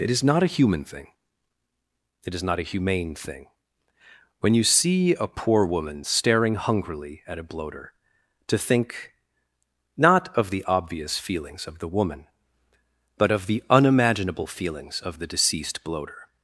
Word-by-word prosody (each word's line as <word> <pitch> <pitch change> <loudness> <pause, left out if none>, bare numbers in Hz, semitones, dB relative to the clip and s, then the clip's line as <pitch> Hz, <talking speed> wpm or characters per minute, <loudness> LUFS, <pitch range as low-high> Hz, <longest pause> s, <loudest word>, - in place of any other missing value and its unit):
It - - -2
is 125 +1 +1
not 145 +5 +4
a 185 - +4
human 130 - +1
thing, - - -16 1.2
it 90 - -8
is 90 - -6
not 90 -1 -2
a 85 - -4
humane 90 -1 -3
thing, - - -13 0.9
when 110 +2 +3
you 115 - +4
see 175 +9 +5
a - - -4
poor 110 -2 +1
woman 75 -5 -5
staring 115 +5 +2
hungrily 85 -9 -5
at 90 - -9
a 80 - -11
bloater, 80 -2 -12 0.6
to - - +1
think, 120 -2 -2 0.9
not 185 +4 +5
of 110 -5 +1
the 95 -1 -5
obvious 85 -4 -2
feelings - - -8
of 80 +1 -16
the 85 - -8
woman, 80 -6 -4 0.9
but 105 - +3
of 105 -3 0
the 110 +3 -2
unimaginable 120 - +4
feelings 75 -5 -8
of - - -9
the - - -8
deceased - - 0
bloater. - - -10
95 Hz, 155 wpm, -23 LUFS, 85-120 Hz, 1.2 s, see